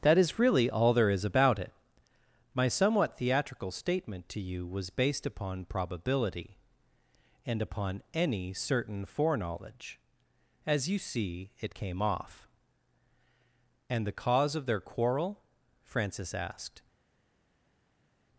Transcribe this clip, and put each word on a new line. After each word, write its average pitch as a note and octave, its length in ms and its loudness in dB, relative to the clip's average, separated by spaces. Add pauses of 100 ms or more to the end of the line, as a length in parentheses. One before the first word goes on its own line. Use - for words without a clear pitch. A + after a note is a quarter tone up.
That D#3+ 160 6
is F3+ 220 4
really F3 300 6
all A#2 240 6
there A2+ 160 6
is G2 140 2
about A#2+ 360 4
it. - 140 -8 (800)
My B2+ 140 2
somewhat G3 500 2
theatrical B2 540 -2
statement G#2+ 580 -4
to - 100 -6
you F#2 280 -4
was F#2 220 -6
based C3+ 360 -2
upon F#2+ 400 -6
probability, F#2 920 -4 (880)
and A2+ 160 -2
upon G2+ 420 -4 (100)
any G#2+ 400 -2
certain G#2+ 520 -4
foreknowledge. G2 920 -4 (680)
As D3 240 -2
you G3 100 -2
see, F#2 600 -6
it - 160 -6
came F#2 280 -4
off." - 460 -2 (1400)
"And A2+ 180 0
the G#2 60 0
cause C#3 440 2
of C#3+ 100 -4
their A2 140 0
quarrel?" C3+ 600 -2 (440)
Francis G2+ 480 -4
asked. - 480 -8 (1600)